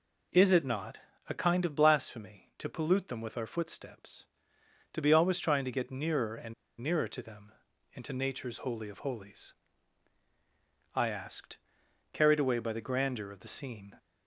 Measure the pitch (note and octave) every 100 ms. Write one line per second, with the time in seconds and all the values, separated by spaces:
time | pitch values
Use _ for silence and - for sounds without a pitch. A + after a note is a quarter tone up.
0 | _ _ _ F3+ F#3+ F3+ C#3 G#2+ G#2 -
1 | - _ - C#3+ F3 F3+ E3+ D3 D3+ D3+
2 | - A#2+ G#2 G2+ _ _ - - D#3 G3
3 | - A#2 A2+ B2 A2 - D#3+ - F#2+ F2
4 | - - - _ _ _ _ _ _ -
5 | D3 D#3 F3+ F3 - C#3+ B2+ A#2+ B2 C3+
6 | D#3+ D3+ A2 A#2 A#2 A2+ _ - C3 E3+
7 | A2 - A2 G#2+ G#2 _ _ _ _ -
8 | A#2+ C3 C3+ C3 B2 A#2 B2+ A#2 G#2 G2
9 | C#3+ A#2 G2+ - - _ _ _ _ _
10 | _ _ _ _ _ _ _ _ _ -
11 | A#2 G#2 F#2 - - - _ _ _ _
12 | _ - D3+ D3 C3 A#2+ A2+ A2 A2 B2+
13 | C3+ B2 G2+ G2 - - C3+ G#2+ G2 -
14 | _ _